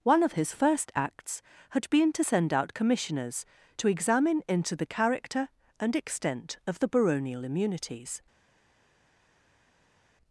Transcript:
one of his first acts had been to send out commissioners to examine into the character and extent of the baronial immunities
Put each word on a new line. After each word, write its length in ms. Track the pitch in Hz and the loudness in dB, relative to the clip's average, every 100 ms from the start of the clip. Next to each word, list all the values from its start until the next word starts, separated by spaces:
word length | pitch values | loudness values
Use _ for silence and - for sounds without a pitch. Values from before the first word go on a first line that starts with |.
one 200 | - 320 | 6 4
of 80 | 330 | 4
his 200 | - 156 | 0 -2
first 400 | - 285 311 - | 2 2 2 -2
acts 480 | - 139 - - - _ - - | -2 -4 -6 -12 -12 _ -20 -4
had 160 | 269 - | -4 2
been 200 | 294 320 | 4 4
to 100 | 302 | 2
send 320 | 311 196 160 | 2 2 4
out 200 | 139 - | 2 -2
commissioners 720 | - 226 247 - 147 123 - - _ _ - | -2 0 0 0 -4 -4 -8 -12 _ _ -2
to 100 | 214 | 0
examine 540 | 175 202 240 311 311 - | 0 2 2 4 0 0
into 300 | 180 165 170 | -2 0 -4
the 80 | |
character 640 | 160 - 226 254 - 262 269 _ _ _ | -6 0 0 0 -4 -6 -6 _ _ _
and 140 | 220 | -2
extent 640 | 277 - - 165 123 - - - | -2 -6 -6 -4 -6 -10 -10 -8
of 140 | 175 | -4
the 80 | 254 | 0
baronial 560 | 247 208 143 135 123 | 2 2 0 -4 -6
immunities 760 | 127 151 214 170 - 117 123 - _ _ _ _ _ _ _ _ _ _ _ _ _ _ _ _ _ _ _ _ _ | -4 -2 -2 -4 -8 -12 -12 -14 _ _ _ _ _ _ _ _ _ _ _ _ _ _ _ _ _ _ _ _ _